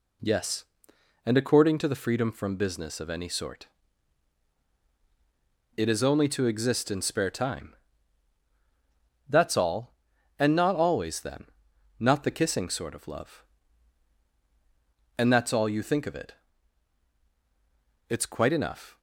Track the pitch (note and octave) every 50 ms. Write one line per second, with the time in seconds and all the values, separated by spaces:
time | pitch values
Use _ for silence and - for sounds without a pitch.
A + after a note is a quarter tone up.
0 | _ _ _ _ - G#2+ G#2+ F#2 - - - - - _ _ _ - - _ _
1 | _ _ _ _ _ A#2 A#2+ C3+ C3+ - D3+ D3 D#3 D#3+ D#3 D3+ E3 D3 C3+ -
2 | - B2 A#2 A#2 A#2 A2+ - - G#2 G2 G2 F#2 G#2 F#2+ F2 F2 E2 D#2 - -
3 | - D#2+ E2 E2+ F2 F2 - - E2+ C#2 A#1+ _ - _ _ _ _ _ _ _
4 | _ _ _ _ _ _ _ _ _ _ _ _ _ _ _ _ _ _ _ _
5 | _ _ _ _ _ _ _ _ _ _ _ _ _ _ _ - G#2+ A2+ A2+ G#2
6 | B2+ C3+ D3 D3+ D3+ C#3 - - C3 A#2+ A2 G#2+ A2+ B2 A#2 - - - G#2 F#2+
7 | - - - - G2 F#2 - - B2+ C3+ B2 C#2+ D2+ - - _ _ _ _ _
8 | _ _ _ _ _ _ _ _ _ _ _ _ _ _ _ _ _ _ _ _
9 | _ _ _ _ _ C#3 C3+ D#3 E3+ - - A2+ F2+ E2 E2+ G#2+ B2 - _ _
10 | _ _ _ _ _ _ _ - C#3+ D3 D#3 E3+ F3 F#3 G3 D#3 E3 F3+ E3 A#2
11 | E2+ E2 - - - - C#2 - - _ _ _ _ _ _ _ _ _ _ _
12 | A2 B2+ C#3+ C#3+ - C3 - - D#3+ D#3+ - A#2+ F#2 E2 - - F2 D#2 D2 D#2
13 | - - D2 D2 D#2 - - - _ _ _ _ _ _ _ _ _ _ _ _
14 | _ _ _ _ _ _ _ _ _ _ _ _ _ _ _ _ _ _ _ _
15 | _ _ _ - A#2+ A#2+ B2+ A#2+ A#2 - C3 A2+ A2 G#2+ G#2 G#2+ G#2+ - D3+ D3
16 | - G2+ D#2 D2 - - - _ _ _ _ _ _ _ _ _ _ _ _ _
17 | _ _ _ _ _ _ _ _ _ _ _ _ _ _ _ _ _ _ _ _
18 | _ _ A#2 A2+ - - - - A2+ C3 E3 D#3 G2+ C2 - - - - - _